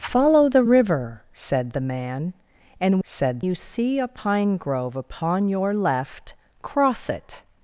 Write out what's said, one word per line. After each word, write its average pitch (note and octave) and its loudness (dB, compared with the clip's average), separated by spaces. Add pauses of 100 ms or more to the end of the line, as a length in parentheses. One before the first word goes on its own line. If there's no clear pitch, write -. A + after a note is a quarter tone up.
"Follow D4 4
the C4 4
river," F#3+ 2
said B2 -2
the C3+ -2
man, C3 -4 (480)
"and F#3+ 2
said B2 -2
you F3+ -2
see B3 -2
a B3+ -2
pine G3+ 0
grove B2+ -4
upon E3+ -2
your G3 0
left, D3+ -2 (260)
cross - 0
it." - -10 (220)